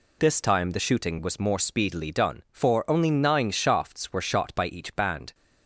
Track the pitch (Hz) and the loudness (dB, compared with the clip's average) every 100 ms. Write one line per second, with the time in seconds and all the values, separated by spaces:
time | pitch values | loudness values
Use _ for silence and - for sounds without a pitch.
0 | _ _ 156 - - 95 90 92 - 123 | _ _ 2 2 2 2 2 -2 0 0
1 | 87 82 85 - 101 98 - - 101 85 | 0 -4 -6 -2 0 0 0 0 0 -2
2 | 78 80 98 62 _ - 135 113 - 160 | -4 0 0 -2 _ 0 2 2 2 2
3 | 165 147 147 151 113 - 143 101 - - | 2 2 2 2 0 0 2 0 -2 -12
4 | - 95 - 104 - - 90 87 - - | -8 -6 0 -2 0 -2 -4 -6 -8 -2
5 | 101 78 60 _ _ _ | -2 -4 -10 _ _ _